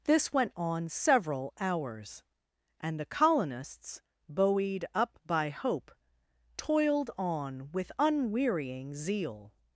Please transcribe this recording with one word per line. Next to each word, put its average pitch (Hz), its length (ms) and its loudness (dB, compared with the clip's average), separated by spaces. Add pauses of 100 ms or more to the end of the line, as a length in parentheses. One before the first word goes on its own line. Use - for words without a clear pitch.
This 302 280 4
went 262 220 2
on 165 340 -2
several 156 680 2
hours, 147 640 -4 (560)
and 160 200 -4
the 147 60 -4
colonists, 202 960 0 (260)
buoyed 196 580 0 (100)
up 226 300 0
by 170 240 0
hope, 170 420 -4 (680)
toiled 294 600 2
on 143 540 -4
with 185 280 -4
unwearying 208 920 0
zeal. 147 600 -4 (220)